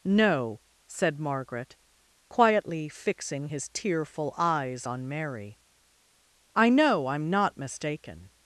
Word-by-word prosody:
"No," 165 - +3 0.3
said 160 -6 -1
Margaret, 135 -4 -6 0.5
quietly 205 -10 +3
fixing 150 -4 -5
his 145 -2 -6
tearful 155 - -3
eyes 140 -7 0
on 125 +1 -6
Mary; 130 -8 -7 1.0
"I 225 +1 +7
know 255 - +5
I'm 150 +4 -2
not 200 +1 +2
mistaken. 135 - -8
150 Hz, 105 wpm, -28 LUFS, 130-185 Hz, 1.0 s, I